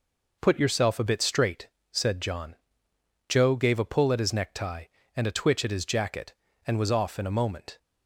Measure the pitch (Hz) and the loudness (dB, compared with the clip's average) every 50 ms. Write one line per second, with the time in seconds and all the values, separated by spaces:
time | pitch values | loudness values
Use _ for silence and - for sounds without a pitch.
0 | _ _ _ _ _ _ _ _ - 190 170 - 147 135 - - 123 113 - - | _ _ _ _ _ _ _ _ 2 2 4 4 2 0 2 2 2 2 2 0
1 | 117 107 113 - - - - - 127 98 82 - - _ _ _ _ _ - - | 0 0 0 0 -2 -2 2 2 0 0 0 -8 -18 _ _ _ _ _ -6 -2
2 | - 117 98 90 - - 90 87 82 78 82 _ _ _ _ _ _ _ _ _ | -2 -2 -2 -2 -4 -6 -6 -6 -8 -12 -16 _ _ _ _ _ _ _ _ _
3 | _ _ _ _ _ _ - 131 127 131 131 123 127 120 120 110 110 _ - 147 | _ _ _ _ _ _ 4 4 4 4 4 2 2 2 2 2 -2 _ 2 2
4 | 147 131 127 117 113 98 107 107 95 _ _ - 107 90 85 85 82 _ _ _ | 2 2 2 0 0 0 0 -2 -2 _ _ -8 -8 -6 -8 -10 -14 _ _ _
5 | _ _ _ 127 117 107 - - - 156 135 - - 107 104 95 90 - - 113 | _ _ _ -2 -2 -2 -2 0 2 2 2 2 0 -4 -4 -4 -4 -2 -2 -2
6 | 104 98 - - - - _ _ _ _ _ _ _ - 117 107 107 101 120 113 | -2 -2 -6 -12 -12 -14 _ _ _ _ _ _ _ -4 -2 0 0 0 0 0
7 | 104 92 - - 98 95 101 113 120 113 90 78 _ - - _ _ _ _ _ | 0 -2 -4 -6 -6 -4 -2 -2 -2 -2 -4 -8 _ -16 -18 _ _ _ _ _
8 | _ | _